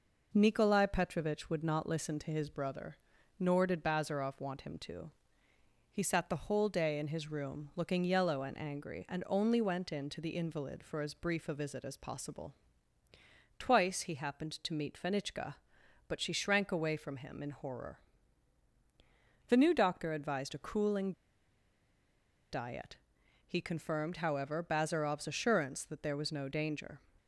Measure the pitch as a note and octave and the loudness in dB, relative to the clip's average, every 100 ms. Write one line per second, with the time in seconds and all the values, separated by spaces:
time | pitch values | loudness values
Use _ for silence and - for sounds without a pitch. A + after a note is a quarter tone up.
0 | _ _ _ G#3 G#3+ A3 G#3+ G3+ G3+ F#3+ | _ _ _ 6 6 6 6 6 4 2
1 | F3+ F3 D#3 D3+ - D#3+ D#3+ D#3 - D#3+ | 0 0 -2 -4 -4 -2 0 0 0 -2
2 | - D3+ - D#3 D#3 - C3+ - D3 - | -2 -6 -2 -4 -4 -4 -4 -6 -12 -14
3 | _ _ _ _ F3+ F3+ F#3 F3 D#3 D#3 | _ _ _ _ 4 4 4 2 2 2
4 | D3+ D3 C3+ - C#3 C3+ - D#3+ - E2+ | 0 -2 -4 -4 -8 -8 -10 -10 -10 -10
5 | D#3+ _ _ _ _ _ _ _ _ - | -12 _ _ _ _ _ _ _ _ -4
6 | F#3+ F3+ - E3+ - G#3 G#3+ F#3 D#3 D3 | 0 0 0 -6 0 2 2 2 0 0
7 | D3+ D#3+ D3+ D3+ C#3 D3 D3 - E3 F3+ | -2 -4 -4 -6 -4 -6 -8 -6 0 2
8 | F3+ F#3 F3+ C#3 C3+ - D3+ C#3+ - E2+ | 4 4 4 2 -2 -6 -6 -6 -8 -10
9 | - - - G3 A3 A#3 G#3 F3+ F#3 D3 | -6 -6 0 2 4 4 2 0 -2 -4
10 | C#3+ - D#3 E3+ E3 D3+ C#3 C3+ - D#3 | -4 -6 -4 -2 -2 -4 -6 -10 -8 -4
11 | D3+ - F3 E3 - C#3+ D3 C3+ - - | -4 -4 -2 -2 -4 -4 -4 -6 -10 -10
12 | - B2 - - - - _ _ _ _ | -10 -8 -8 -10 -12 -14 _ _ _ _
13 | _ - - - _ _ - A#3+ F3+ F#3 | _ -20 -20 -20 _ _ 6 6 6 0
14 | - D3+ D3 - D#3 - - D#3 D3 - | -4 -4 -4 -4 -8 -6 -4 -2 -2 -4
15 | F3+ G3+ - - - - _ - - - | -2 0 -2 -6 -6 -8 _ -20 -20 -20
16 | _ - - E3 - G3+ G3 F3 D#3 D#3 | _ -4 -2 -2 4 4 4 0 0 -2
17 | - C#3 D3+ - C#3+ C#3 C#3 B2 B2+ - | -4 -8 -10 -8 -8 -6 -8 -6 -8 -12
18 | _ _ _ _ _ _ _ _ _ _ | _ _ _ _ _ _ _ _ _ _
19 | _ _ _ _ _ B3 D#4 D#4+ F#3 - | _ _ _ _ _ 6 8 8 4 4
20 | E3 D#3 D3 C3+ C#3 C#3+ - G#3+ G#3 G3+ | -4 -4 -2 -4 -4 -8 -4 0 2 2
21 | F#3+ F3 _ _ _ _ _ _ _ _ | -2 -6 _ _ _ _ _ _ _ _
22 | _ _ _ _ _ D3 A#2+ F#2 - - | _ _ _ _ _ -6 -4 -8 -12 -18
23 | _ _ _ _ _ F3 - E3 - D#3 | _ _ _ _ _ -4 -2 -6 -2 -2
24 | D#3 E3+ E3 C#3+ C#3 D#3 E3+ D#3 D#3 E3 | -2 -2 0 0 -2 -4 0 0 2 2
25 | D3 D3 - - A#3+ G#3 C3+ - - D3+ | 0 -2 -4 0 4 4 2 -6 -10 -6
26 | D3+ C#3+ D3+ D3+ C3+ D3+ D#3 D3+ - C#3+ | -4 -2 -2 -4 -2 -2 -2 -4 -8 -16
27 | _ _ | _ _